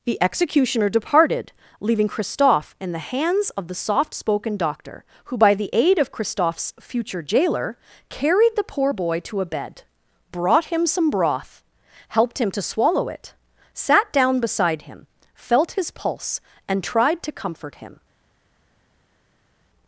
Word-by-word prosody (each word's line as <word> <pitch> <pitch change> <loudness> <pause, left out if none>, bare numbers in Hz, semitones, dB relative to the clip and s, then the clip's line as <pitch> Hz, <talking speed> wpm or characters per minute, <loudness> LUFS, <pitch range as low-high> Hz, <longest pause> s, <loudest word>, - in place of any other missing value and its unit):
The 240 - -1
executioner 255 - +2
departed, 305 - +3 0.3
leaving 215 -1 +1
Christophe 215 - +1
in 185 -2 -6
the 165 -1 -7
hands 345 +10 0
of 195 -4 -7
the 180 - -8
soft 260 - -1
spoken 210 0 -2
doctor, 160 -6 -5 0.2
who 250 - -6
by 210 -2 +7
the 205 -1 -4
aid 345 - +4
of 275 -2 +1
Christophe's 180 -5 -3
future 230 -7 -6
jailer, 265 - 0 0.3
carried 400 +10 +3
the 415 - +1
poor 275 -6 -1
boy 170 -7 -2
to 195 +3 -5
a - - -2
bed, 165 -3 -8 0.5
brought 180 - +3
him 335 0 0
some 330 0 +2
broth, - - -2 0.5
helped 235 +3 +1
him 230 -5 +1
to 200 - -4
swallow 225 - +1
it, - - -13 0.4
sat 420 +1 +3
down 260 -2 +4
beside 175 -9 0
him, - - -18 0.3
felt 265 +7 +1
his 380 -5 -3
pulse, - - -4 0.3
and 195 -1 -1
tried 275 - +2
to 300 - -5
comfort 165 - -9
him. - - -17
230 Hz, 150 wpm, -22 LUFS, 195-300 Hz, 0.5 s, by